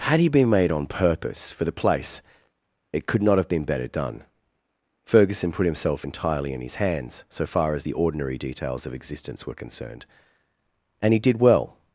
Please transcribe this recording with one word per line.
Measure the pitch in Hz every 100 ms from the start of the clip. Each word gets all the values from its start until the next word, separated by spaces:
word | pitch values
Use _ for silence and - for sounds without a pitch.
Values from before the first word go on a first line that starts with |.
Had | - 156
he | 170
been | 143 123
made | 101 87
on | 78 71
purpose | - 90 82 - - -
for | -
the | 78
place, | - 104 71 - - _ _ _ _ _ _ _
it | 78
could | - 110
not | 104 98
have | 82
been | 85
better | 76 69 62
done. | 80 67 55 - _ _ _ _ _ _ _
Ferguson | - 113 98 101 87
put | 82 90
himself | 78 80 71 71
entirely | - 82 76 69
in | 65
his | 62 -
hands, | 98 78 60 - -
so | - 80
far | 90 78
as | 76
the | 71
ordinary | - 85 76 67 65
details | 67 65 71 64 65
of |
existence | 64 - 76 - 53 -
were |
concerned, | - 60 - 58 58 - _ _ _ _ _ _ _ _ _
and | 110
he | 110
did | 127 113
well. | 123 90 - _ _